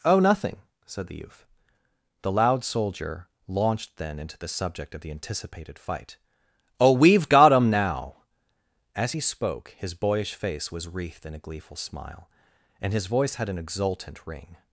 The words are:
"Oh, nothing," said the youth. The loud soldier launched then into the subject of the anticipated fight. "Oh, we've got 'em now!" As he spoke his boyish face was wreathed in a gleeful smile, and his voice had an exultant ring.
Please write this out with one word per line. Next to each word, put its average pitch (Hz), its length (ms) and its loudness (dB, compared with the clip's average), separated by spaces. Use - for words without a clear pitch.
"Oh, 180 160 4
nothing," 190 420 2
said 95 180 -10
the 82 120 -14
youth. - 280 -18
The 98 80 0
loud 120 320 2
soldier 87 640 -4
launched 107 500 -2
then 78 200 -8
into 78 200 -12
the 82 100 -10
subject 85 480 -8
of 80 60 -12
the 78 100 -12
anticipated 80 640 -12
fight. - 400 -10
"Oh, 131 120 8
we've 160 380 6
got 143 240 10
'em 127 160 6
now!" 85 540 -2
As 113 180 -4
he 160 80 -6
spoke - 580 -6
his 87 160 -8
boyish 104 420 -2
face 78 360 -6
was 85 160 -8
wreathed 85 380 -10
in 78 100 -12
a 78 100 -16
gleeful 80 320 -14
smile, - 520 -14
and 98 140 -4
his 101 140 -4
voice 131 280 -2
had 107 140 -6
an 95 80 -6
exultant 90 680 -6
ring. 82 300 -16